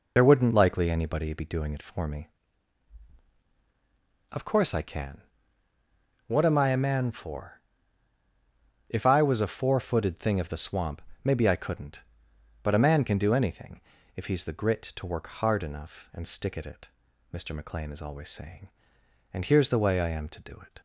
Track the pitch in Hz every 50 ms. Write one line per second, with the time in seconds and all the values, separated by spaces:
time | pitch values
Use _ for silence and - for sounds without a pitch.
0 | _ _ _ 123 127 131 147 131 123 120 110 107 98 90 - 92 87 85 82 82
1 | 80 76 80 80 80 78 78 - 80 - - 80 76 76 73 73 - - - -
2 | 82 76 73 73 76 _ _ _ _ _ _ _ _ _ _ _ _ _ - -
3 | - - - - _ _ _ _ _ _ _ _ _ _ _ _ _ _ _ _
4 | _ _ _ _ _ _ - - - - - 214 185 - - 82 80 - - 78
5 | 69 69 - - _ _ _ _ _ _ _ _ _ _ _ _ _ _ _ _
6 | _ _ _ _ _ - 113 139 156 165 151 147 139 135 131 131 135 139 139 131
7 | 127 120 110 - - 80 73 67 - - - _ _ _ _ _ _ _ _ _
8 | _ _ _ _ _ _ _ _ _ _ _ _ _ _ _ _ _ _ - 107
9 | - 127 135 151 156 139 131 110 107 95 - - 131 131 135 127 - - - 117
10 | 104 95 85 - - 110 101 92 85 - 87 82 - - - 95 85 78 73 -
11 | - - - _ _ 135 139 120 117 101 90 - - - 90 - 143 73 - -
12 | - _ _ _ _ _ _ _ _ _ _ _ _ - 107 107 127 151 160 156
13 | 123 - 104 98 104 101 113 139 127 87 - - - - - - _ _ _ _
14 | _ _ _ - - - 95 85 - - 78 - 104 110 110 - - - - -
15 | - 87 87 80 - - - - - 110 107 101 87 76 73 76 76 - - -
16 | - _ - 85 85 - - - - 95 - 80 76 73 71 _ - _ _ _
17 | _ _ _ _ _ _ - 85 - - 80 76 73 - - 82 78 73 73 73
18 | 78 73 71 71 73 - - - 71 78 87 - 98 - _ _ _ _ _ _
19 | _ _ _ _ _ _ - 95 90 - 143 151 135 - 127 113 104 101 92 90
20 | 87 82 80 78 76 78 - - - - - - - - _ -